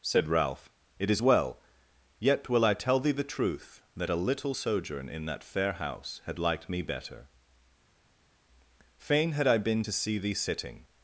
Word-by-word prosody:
Said - - +3
Ralph: - - 0 0.3
"It 100 +2 0
is 105 - +2
well; 125 - +4 0.6
yet 140 +4 +3
will 120 -2 +4
I 105 -2 +6
tell 130 +6 +2
thee 150 - +3
the 140 0 -2
truth, 140 - -4 0.2
that - - -3
a 85 - +2
little 135 - -1
sojourn 85 - -3
in 80 +2 -8
that 80 - -6
fair 95 +1 -1
house 75 -6 -7
had - - -7
liked 85 -1 -1
me 90 -1 -2
better. - - -8 1.7
Fain 155 +3 +2
had 145 -2 +2
I 115 - +6
been 110 +1 +1
to 105 -1 -3
see 105 +2 0
thee 100 0 -2
sitting - - -3
105 Hz, 175 wpm, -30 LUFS, 85-130 Hz, 1.7 s, I